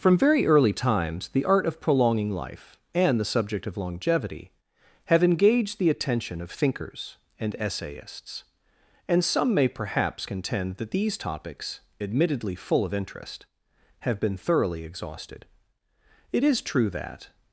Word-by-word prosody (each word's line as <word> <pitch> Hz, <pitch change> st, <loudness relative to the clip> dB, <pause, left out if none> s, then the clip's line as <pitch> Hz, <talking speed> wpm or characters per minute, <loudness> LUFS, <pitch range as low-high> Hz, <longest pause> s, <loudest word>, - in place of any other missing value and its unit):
From 185 Hz, -2 st, +7 dB
very 290 Hz, -, +5 dB
early 145 Hz, -9 st, +7 dB
times 95 Hz, -9 st, -1 dB
the 135 Hz, +1 st, 0 dB
art 195 Hz, -2 st, +4 dB
of 160 Hz, 0 st, -3 dB
prolonging 115 Hz, -8 st, +2 dB
life, 90 Hz, -, -9 dB
and 175 Hz, -9 st, +3 dB
the 105 Hz, -1 st, -1 dB
subject 105 Hz, -4 st, -1 dB
of 105 Hz, -, -7 dB
longevity, 100 Hz, -, -2 dB, 0.5 s
have 165 Hz, +1 st, +5 dB
engaged 205 Hz, +5 st, +4 dB
the 170 Hz, -4 st, +4 dB
attention 120 Hz, -, -3 dB
of 85 Hz, -, -10 dB
thinkers 140 Hz, +2 st, -4 dB, 0.2 s
and 105 Hz, -1 st, -3 dB
essayists; 95 Hz, -9 st, -7 dB, 0.6 s
and 175 Hz, 0 st, +3 dB
some 220 Hz, +7 st, +2 dB
may 140 Hz, -8 st, +5 dB
perhaps -, -, -3 dB
contend 95 Hz, 0 st, -4 dB
that 110 Hz, -1 st, -8 dB
these 210 Hz, +2 st, 0 dB
topics, 80 Hz, -, -7 dB, 0.2 s
admittedly 115 Hz, -, -1 dB
full 90 Hz, -, 0 dB
of -, -, -6 dB
interest, 100 Hz, -1 st, -7 dB, 0.6 s
have 110 Hz, -4 st, -2 dB
been 100 Hz, -3 st, -1 dB
thoroughly 90 Hz, -, 0 dB
exhausted. 85 Hz, +2 st, -11 dB, 0.8 s
It 265 Hz, -, +1 dB
is 280 Hz, -5 st, +4 dB
true 120 Hz, -7 st, +1 dB
that 90 Hz, -, -9 dB
120 Hz, 145 wpm, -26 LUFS, -, 0.8 s, From